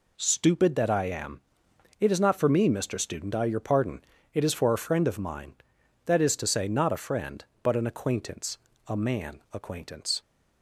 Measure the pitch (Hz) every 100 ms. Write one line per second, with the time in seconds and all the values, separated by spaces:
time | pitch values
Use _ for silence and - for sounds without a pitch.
0 | _ - - - 165 170 180 139 110 104
1 | 92 80 73 71 _ _ _ _ _ _
2 | 208 180 196 185 151 151 208 101 - -
3 | - 85 98 110 117 110 - 139 110 71
4 | _ _ _ 156 151 - 117 113 - 160
5 | 156 98 92 73 71 - _ _ _ _
6 | - 170 151 - 107 110 98 113 160 92
7 | - 135 78 71 - _ 120 117 117 -
8 | 131 120 - - - - _ _ - 107
9 | 113 120 78 71 _ 101 - 90 78 78
10 | - - _ _ _ _